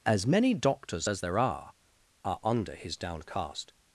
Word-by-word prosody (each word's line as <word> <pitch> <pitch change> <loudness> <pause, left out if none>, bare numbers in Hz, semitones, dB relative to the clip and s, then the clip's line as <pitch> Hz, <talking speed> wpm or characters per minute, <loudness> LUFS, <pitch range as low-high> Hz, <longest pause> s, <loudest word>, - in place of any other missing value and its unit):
As 110 -2 +4
many 225 - +6
doctors 135 - 0
as 100 -3 -1
there 90 -1 -1
are, - - 0 0.5
are - - -2
under 110 -3 0
his 85 -4 -7
downcast. 85 -3 -6
105 Hz, 150 wpm, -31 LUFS, 90-135 Hz, 0.5 s, many